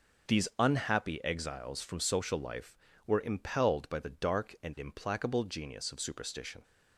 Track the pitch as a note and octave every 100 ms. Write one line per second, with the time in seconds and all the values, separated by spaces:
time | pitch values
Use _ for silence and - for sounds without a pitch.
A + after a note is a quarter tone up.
0 | _ _ - A2 F#2+ - B2 C#3+ - G#2+
1 | - D#2 D2+ E2+ D#2 C#2 B1 C#2 - F2
2 | - F#2+ - E2+ B1+ A#1+ - - - -
3 | - G#2 - G2+ - C#3 B2 D2 - D#2
4 | D#2 C#2 F2+ G2 - - E2 C#2+ C#2+ -
5 | G2+ G#2 B2 B2 G#2 F2+ D2 A1 - -
6 | - - - - - - _ _ _